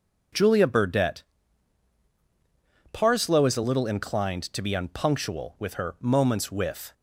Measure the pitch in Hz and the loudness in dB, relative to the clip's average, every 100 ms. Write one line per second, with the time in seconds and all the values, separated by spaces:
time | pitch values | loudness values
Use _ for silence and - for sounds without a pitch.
0 | _ _ _ - 208 220 165 113 98 104 | _ _ _ 2 4 6 4 4 2 2
1 | 85 - _ _ _ _ _ _ _ _ | 0 -2 _ _ _ _ _ _ _ _
2 | _ _ _ _ _ _ _ _ _ - | _ _ _ _ _ _ _ _ _ 0
3 | 220 240 - 160 135 120 113 131 117 104 | 2 2 2 4 4 2 0 0 0 -4
4 | - 110 98 90 - - 101 95 90 - | -2 -2 -2 -4 -6 -6 -4 -4 -4 -2
5 | 156 143 - 80 62 _ 98 - 87 - | -2 0 -4 -6 -10 _ -8 -6 -8 -6
6 | 123 135 131 107 - 98 90 78 - _ | 0 2 2 0 -4 -4 -4 -6 -16 _